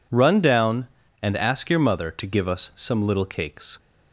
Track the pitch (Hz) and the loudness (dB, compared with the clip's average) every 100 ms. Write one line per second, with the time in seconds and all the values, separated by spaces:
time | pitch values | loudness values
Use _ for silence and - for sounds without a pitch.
0 | _ 120 135 208 165 117 110 117 127 _ | _ 2 4 4 4 4 2 -2 -6 _
1 | _ _ 104 101 113 131 - 170 135 87 | _ _ -4 0 -2 -4 -2 2 2 0
2 | 82 - 101 107 92 90 - - - 113 | -4 -8 -4 -2 -2 -4 -8 -10 -4 -2
3 | 104 98 95 - 76 - - - _ _ | 0 -2 -2 -6 -8 -10 -14 -14 _ _
4 | _ | _